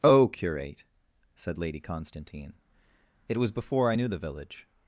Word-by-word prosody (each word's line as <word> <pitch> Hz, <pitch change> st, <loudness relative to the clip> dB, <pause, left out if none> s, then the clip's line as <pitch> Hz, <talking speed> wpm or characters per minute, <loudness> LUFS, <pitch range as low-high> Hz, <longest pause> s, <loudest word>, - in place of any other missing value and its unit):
'Oh, 135 Hz, -1 st, +11 dB
curate,' 75 Hz, -9 st, -5 dB, 0.5 s
said 85 Hz, -2 st, -7 dB
Lady 80 Hz, -3 st, -4 dB
Constantine. 75 Hz, -3 st, -10 dB, 0.8 s
'It 115 Hz, -, 0 dB
was 120 Hz, -3 st, +2 dB
before 120 Hz, +2 st, +2 dB
I -, -, +2 dB
knew 120 Hz, +2 st, +2 dB
the 100 Hz, -6 st, -3 dB
village.' 75 Hz, -3 st, -11 dB
85 Hz, 150 wpm, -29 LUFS, 75-120 Hz, 0.8 s, Oh